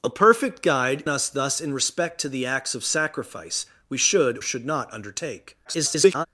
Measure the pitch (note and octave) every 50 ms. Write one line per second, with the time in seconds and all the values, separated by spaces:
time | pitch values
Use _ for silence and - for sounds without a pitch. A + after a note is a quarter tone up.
0 | - - - - G3 A3 A3+ A#3 C#4+ B3 - - - F3 C#3+ C3 B2 B2+ C#3 D3
1 | - D3+ C#3+ C3+ - - - C#3 C3+ C#3 - - E3+ D3 C#3 C3 - - - -
2 | E3+ E3 E3+ - - C#3+ C3+ C3 B2+ B2 C3 C3+ - - - A#2+ - - - D#3
3 | D#3 D3+ - C#3+ B2 - - F#2 D#2+ E2 - - - _ _ _ _ _ C#3 B2+
4 | - - - F#3+ D3 B2 A#2 - - - - B2 A#2 C#3 D#3 C#3 A#2 - - A2
5 | G2 G2+ G2 - E3+ D3+ A2 - _ - - _ _ - - E3 D3 - - D3+
6 | D#3 G3 F3+ C#3+ E3 _